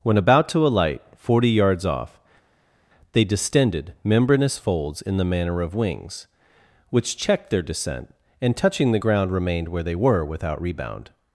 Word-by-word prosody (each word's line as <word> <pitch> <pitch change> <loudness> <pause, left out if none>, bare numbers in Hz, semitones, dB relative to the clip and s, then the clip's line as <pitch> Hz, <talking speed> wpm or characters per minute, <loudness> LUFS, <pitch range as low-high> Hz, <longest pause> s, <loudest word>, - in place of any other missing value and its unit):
When 110 -3 +3
about 155 - +5
to 160 -2 +2
alight, 95 - +1
forty 120 -1 +2
yards 100 -5 +2
off, - - -5 0.9
they 115 - +5
distended 105 - 0
membranous 130 +6 +3
folds 75 -4 -4
in 95 - -4
the 95 - 0
manner 85 -1 -2
of 85 +2 -6
wings, 110 -7 -5 0.6
which 120 0 0
checked 200 +10 -1
their 90 - 0
descent, 65 -5 -7 0.3
and 125 -1 +1
touching 185 -9 +2
the 110 - +3
ground 100 -3 +1
remained 90 -3 -2
where 85 -1 -5
they 85 -1 -4
were 110 - +2
without 80 +1 -6
rebound. 90 -1 -8
100 Hz, 160 wpm, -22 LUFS, 85-120 Hz, 0.9 s, about